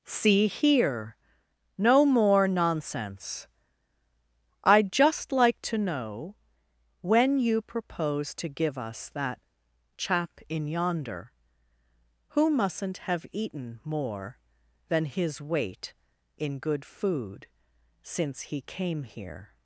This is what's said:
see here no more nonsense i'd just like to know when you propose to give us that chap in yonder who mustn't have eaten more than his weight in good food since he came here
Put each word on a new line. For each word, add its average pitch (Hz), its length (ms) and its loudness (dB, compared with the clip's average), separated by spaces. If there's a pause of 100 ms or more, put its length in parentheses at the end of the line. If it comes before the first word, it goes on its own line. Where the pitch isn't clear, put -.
see 208 420 4
here 160 680 2 (640)
no 254 280 6
more 208 420 6
nonsense 160 1000 -2 (1160)
i'd 202 280 6
just - 400 2
like 247 320 2
to - 140 -4
know 143 580 -4 (680)
when 247 380 4
you 226 220 2
propose 147 720 -4
to - 120 -8
give 147 300 -2
us 113 320 -10
that 135 300 -4 (580)
chap - 420 -4 (100)
in 156 180 -4
yonder 156 640 -4 (960)
who 311 200 2
mustn't 202 500 -2
have 175 320 -4
eaten 127 520 -8
more 123 540 -6 (520)
than 160 160 0
his 160 360 -4
weight 143 520 -4 (440)
in 139 220 -4
good 147 260 -4
food 127 600 -4 (560)
since 147 380 -4
he 143 200 -6
came 165 420 -6
here 101 520 -12 (100)